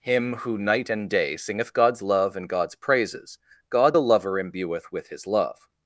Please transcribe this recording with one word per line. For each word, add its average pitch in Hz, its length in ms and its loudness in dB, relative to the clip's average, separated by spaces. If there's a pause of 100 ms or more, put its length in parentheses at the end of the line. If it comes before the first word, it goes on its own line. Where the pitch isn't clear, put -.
Him 123 360 0
who 117 200 -6
night 107 320 0
and 107 200 -2
day 82 280 0
singeth 107 360 -6
God's 120 280 2
love 98 340 0
and 92 140 -8
God's 90 260 -2
praises, - 640 -2 (320)
God 127 260 4
the 170 100 4
Lover 98 380 2
imbueth 90 540 -6
with 85 160 -8
His - 160 -14
love. 95 420 -2 (180)